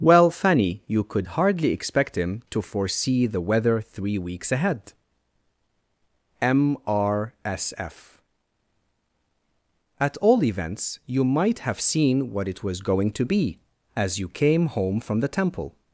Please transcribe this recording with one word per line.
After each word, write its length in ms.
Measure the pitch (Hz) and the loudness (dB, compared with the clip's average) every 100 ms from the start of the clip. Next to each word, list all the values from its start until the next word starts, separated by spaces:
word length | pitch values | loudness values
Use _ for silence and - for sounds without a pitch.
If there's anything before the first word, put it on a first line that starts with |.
Well, 300 | 143 175 175 | 8 8 6
Fanny, 500 | - 196 156 92 101 - | 2 2 4 2 -2 -2
you 160 | 110 | -2
could 240 | 104 107 90 | 0 -4 -4
hardly 480 | - 190 180 147 | 0 0 2 0
expect 420 | 82 - 139 139 - | -2 -2 -2 -2 -2
'him 260 | 87 104 - | -4 -4 -6
to 100 | 113 | -6
foresee 640 | - 101 98 - - 127 120 | -4 -4 -4 -4 -2 0 0
the 140 | 107 | -2
weather 400 | 85 113 113 113 | 0 2 2 0
three 360 | 107 - 98 101 | -4 -6 -4 -4
weeks 320 | 87 90 - | -4 -8 -4
ahead! 440 | 131 190 123 - _ _ _ _ _ _ _ _ _ _ _ _ _ _ _ | -2 -2 -4 -10 _ _ _ _ _ _ _ _ _ _ _ _ _ _ _
M 360 | 127 135 143 143 - | 2 4 2 0 -2
R 460 | 104 101 104 113 _ | 0 2 0 -4 _
S. 300 | 104 95 - - | -6 -6 -8 -8
F. 440 | 82 - - _ _ _ _ _ _ _ _ _ _ _ _ _ _ _ _ _ _ _ | -12 -12 -20 _ _ _ _ _ _ _ _ _ _ _ _ _ _ _ _ _ _ _
At 160 | 139 - | -4 2
all 200 | 208 247 | 4 4
events, 580 | 131 92 82 104 - - - | 2 0 -6 -6 -8 -12 -4
you 200 | 127 131 | 0 2
might 340 | 143 202 233 | 2 0 0
have 220 | 127 107 | -4 -4
seen 500 | - 156 143 131 127 | -2 2 2 2 0
what 160 | 98 95 | -4 -4
it 160 | 92 | -4
was 160 | 101 92 | -6 -4
going 320 | 95 95 104 | 0 0 0
to 140 | - 123 | 0 0
be 340 | 202 123 - _ _ _ | 2 0 -4 _ _ _
as 240 | - 98 92 | -4 -4 -4
you 120 | 90 | -8
came 380 | - 147 165 165 | 0 2 4 0
home 340 | 117 95 104 | 0 -2 -2
from 180 | - 110 | -2 -2
the 80 | 139 | -2
Temple. 480 | - 185 - 69 _ _ | -2 -2 -4 -10 _ _